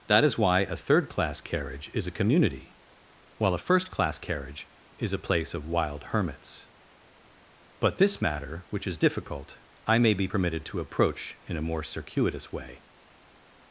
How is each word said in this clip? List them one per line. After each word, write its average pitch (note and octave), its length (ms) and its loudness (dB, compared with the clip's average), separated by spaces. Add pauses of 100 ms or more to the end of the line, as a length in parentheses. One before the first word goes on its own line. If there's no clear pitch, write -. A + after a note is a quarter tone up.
That G#2+ 160 6
is D3 140 2
why F#2+ 240 4
a F#2 140 -2
third D3+ 340 2
class D2+ 320 -2
carriage C#2+ 520 -6
is F2+ 140 -2
a F2 100 -8
community, G#2 600 2 (600)
while G2 160 4
a E2+ 120 -4
first F3+ 260 2
class D#2+ 280 0
carriage C#2+ 500 -6 (280)
is G2 160 -2
a F#2 140 -6
place E2 260 0
of D#2 140 -6
wild D#2 380 -2
hermits. - 640 -4 (1120)
But - 180 2
this G3+ 240 2
matter, D2+ 480 -2
which G2+ 180 -4
is F2 100 -4
difficult, E2 600 -2 (300)
I A2+ 100 4
may A#2 160 6
be F#2+ 140 0
permitted F2+ 420 0
to F2 140 -6
approach - 560 -2 (100)
in E2+ 100 -4
a D#2 40 -2
more D#2+ 220 -2
circuitous E2 680 -4
way. C2 300 -12 (880)